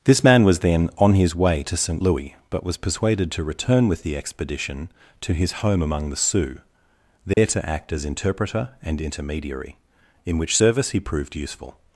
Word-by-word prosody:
This 135 -1 +6
man 125 -3 +9
was 95 -4 +5
then 85 -2 +2
on 100 0 +6
his 90 -3 +3
way 85 -4 +2
to 80 +4 -5
Saint 80 -1 -1
Louis, 75 -7 -1
but - - -4
was 90 -1 -4
persuaded 95 0 -1
to 80 - -4
return 120 +10 +2
with 85 - -3
the 80 -4 -5
expedition 70 +2 -7 0.3
to - - -3
his 90 +1 -1
home 100 -6 0
among 75 -1 -3
the 70 - -9
Sioux, 65 - 0 0.7
there 110 +3 +4
to 100 -6 -2
act 80 +1 -6
as 75 -3 -4
interpreter 100 - -3
and 80 -1 -5
intermediary, 75 -3 -8 0.5
in 85 -2 -2
which 80 0 +2
service 115 +4 +4
he 100 - 0
proved 75 -4 -6
useful. 75 -3 -10
85 Hz, 185 wpm, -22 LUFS, 75-100 Hz, 0.7 s, man